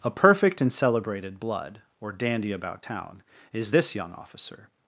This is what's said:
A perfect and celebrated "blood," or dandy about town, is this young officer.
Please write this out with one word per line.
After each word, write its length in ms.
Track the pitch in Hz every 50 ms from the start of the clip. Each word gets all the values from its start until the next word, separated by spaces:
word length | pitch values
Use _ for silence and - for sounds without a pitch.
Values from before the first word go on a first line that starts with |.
| -
A 60 | 120
perfect 520 | - - - 196 202 196 - 190 180 -
and 120 | 139 127 -
celebrated 680 | - 139 123 117 113 101 110 101 98 95 95 95 95
"blood," 400 | 113 113 107 95 71 73 104 107 _ _ _ _
or 120 | 110 107
dandy 400 | 98 95 123 120 117 113 104 104
about 320 | 98 92 90 90 87 -
town, 400 | - - 113 95 87 - - 101 _ _ _ - - _
is 200 | - 113 113 104
this 240 | 131 165 156 - -
young 180 | 104 85 85 90
officer. 560 | - - - - - - - - - 107 _ _ _ _